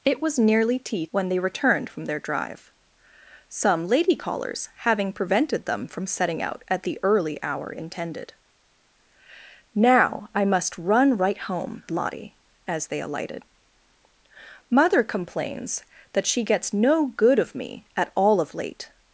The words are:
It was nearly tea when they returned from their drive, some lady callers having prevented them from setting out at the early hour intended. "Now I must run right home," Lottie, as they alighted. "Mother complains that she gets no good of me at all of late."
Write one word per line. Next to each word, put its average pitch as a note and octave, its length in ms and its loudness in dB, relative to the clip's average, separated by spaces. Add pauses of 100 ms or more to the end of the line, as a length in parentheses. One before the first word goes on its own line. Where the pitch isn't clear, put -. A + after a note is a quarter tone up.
It D4 180 0
was D#4 180 -2
nearly A3+ 400 2
tea F3+ 320 -6
when F#3+ 160 -2
they F#3 120 0
returned F#3 500 0
from D#3+ 160 -10
their D3+ 140 -4
drive, - 520 -8 (760)
some F3 360 0
lady C#4+ 300 2
callers - 640 -8
having G3+ 340 0
prevented G3+ 540 0
them A2 220 -4
from - 180 -8
setting E3 360 -2
out - 280 -6
at F#3 140 0
the F3 200 -4
early F#3+ 400 0
hour C#3+ 260 -6
intended. D#3+ 640 -10 (1400)
"Now G#3+ 600 4
I G3+ 120 2
must F#3+ 320 0
run A3 400 4
right F#3+ 200 0
home," - 540 -6
Lottie, - 480 -6 (280)
as D#3+ 200 -4
they D3+ 120 -6
alighted. - 440 -6 (1300)
"Mother D4+ 320 6
complains - 840 -6 (280)
that G3 140 0
she B3 160 0
gets G#3+ 300 0
no C4+ 360 4
good G#3+ 300 4
of - 140 -2
me - 420 -10
at - 200 -2
all G3 260 4
of D3 140 -4
late." - 360 -8 (240)